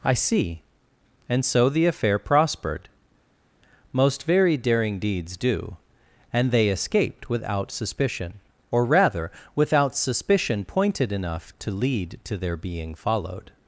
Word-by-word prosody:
"I 130 Hz, -, +3 dB
see; 85 Hz, -, 0 dB, 0.7 s
and 125 Hz, +1 st, +1 dB
so 125 Hz, +1 st, +5 dB
the 160 Hz, +4 st, +2 dB
affair 105 Hz, -11 st, +1 dB
prospered, 150 Hz, +6 st, +1 dB, 1.0 s
most 135 Hz, +1 st, +2 dB
very 175 Hz, -1 st, +4 dB
daring 115 Hz, -5 st, 0 dB
deeds 90 Hz, -4 st, -4 dB
do, 105 Hz, -3 st, -2 dB, 0.6 s
and 120 Hz, +2 st, +2 dB
they 110 Hz, -3 st, +4 dB
escaped 95 Hz, -3 st, -1 dB
without 105 Hz, -4 st, -3 dB
suspicion, 105 Hz, -3 st, -4 dB, 0.3 s
or 120 Hz, 0 st, +3 dB
rather 85 Hz, -8 st, +3 dB, 0.2 s
without 145 Hz, -2 st, +3 dB
suspicion 125 Hz, -, +1 dB
pointed 190 Hz, -, 0 dB
enough 85 Hz, -5 st, -5 dB
to -, -, -6 dB
lead 100 Hz, -3 st, -3 dB
to 105 Hz, -, -5 dB
their 90 Hz, -2 st, -4 dB
being 80 Hz, -2 st, -8 dB
followed. 105 Hz, +1 st, -4 dB
115 Hz, 125 wpm, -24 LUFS, 95-135 Hz, 1.0 s, so